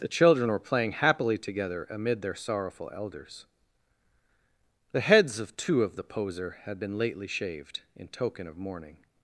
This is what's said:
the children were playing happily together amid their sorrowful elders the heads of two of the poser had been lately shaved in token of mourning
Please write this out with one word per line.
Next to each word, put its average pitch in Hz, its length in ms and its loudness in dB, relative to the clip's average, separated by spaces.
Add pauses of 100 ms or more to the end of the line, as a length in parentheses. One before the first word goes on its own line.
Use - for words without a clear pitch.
the - 60 -6
children 143 420 6
were 104 120 0
playing 117 320 0
happily 123 460 2
together 92 520 -4
amid 110 320 -2
their 98 120 -4
sorrowful 98 640 -6
elders 92 500 -10 (1500)
the 135 80 2
heads 160 380 6
of - 180 -8
two 135 260 4
of 90 140 -2
the 92 60 -8
poser 92 480 -6 (120)
had 101 160 -8
been 101 180 -4
lately 101 300 -2
shaved 80 540 -8 (160)
in 90 100 -14
token 104 400 -6
of 80 80 -14
mourning 85 440 -10 (240)